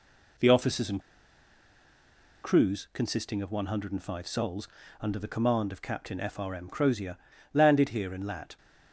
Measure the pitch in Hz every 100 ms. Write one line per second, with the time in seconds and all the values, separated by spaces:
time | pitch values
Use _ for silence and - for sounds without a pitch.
0 | _ _ _ _ 120 123 127 - 101 101
1 | _ _ _ _ _ _ _ _ _ _
2 | _ _ _ _ - 175 101 101 - -
3 | 120 117 - 104 95 104 95 107 98 95
4 | - 90 90 - 110 92 - - - -
5 | 107 101 101 113 120 117 104 98 - 113
6 | - 95 104 - 95 92 90 - 143 107
7 | 92 87 _ - _ 143 151 143 139 110
8 | 95 92 101 87 - - _ _ _